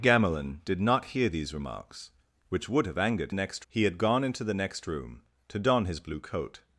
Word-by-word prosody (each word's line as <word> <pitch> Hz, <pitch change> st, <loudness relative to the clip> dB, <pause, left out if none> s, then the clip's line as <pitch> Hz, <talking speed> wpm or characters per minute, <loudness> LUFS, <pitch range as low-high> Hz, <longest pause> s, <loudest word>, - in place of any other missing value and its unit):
Gamelin 80 Hz, -, +5 dB
did 95 Hz, -1 st, -1 dB
not 125 Hz, +5 st, +4 dB
hear 125 Hz, -4 st, +1 dB
these 75 Hz, -4 st, -4 dB
remarks, 70 Hz, -4 st, -10 dB, 0.4 s
which -, -, -2 dB
would -, -, +3 dB
have -, -, -7 dB
angered 110 Hz, -2 st, +1 dB
next; 95 Hz, 0 st, -3 dB
he 110 Hz, -2 st, +1 dB
had 95 Hz, -4 st, +2 dB
gone 115 Hz, +6 st, +4 dB
into 125 Hz, -2 st, -2 dB
the 110 Hz, -1 st, -1 dB
next 95 Hz, -1 st, -3 dB
room 65 Hz, -7 st, -7 dB, 0.3 s
to 105 Hz, -, -4 dB
don 125 Hz, -2 st, +5 dB
his 85 Hz, -4 st, -4 dB
blue 75 Hz, -1 st, -8 dB
coat. -, -, -7 dB
95 Hz, 205 wpm, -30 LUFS, 75-115 Hz, 0.4 s, Gamelin